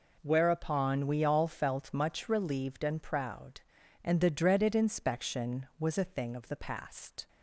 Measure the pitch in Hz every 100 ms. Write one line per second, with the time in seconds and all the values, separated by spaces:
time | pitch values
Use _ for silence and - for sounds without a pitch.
0 | _ _ 143 156 170 170 - 147 135 135
1 | 143 151 151 151 160 - 143 135 - 139
2 | 156 - - 220 175 135 131 131 151 156
3 | - 147 123 104 131 - _ _ - _
4 | - 175 175 147 175 196 214 220 220 -
5 | - 117 - 127 120 127 131 _ 160 180
6 | 180 - 120 120 - 147 - 123 - -
7 | - - - _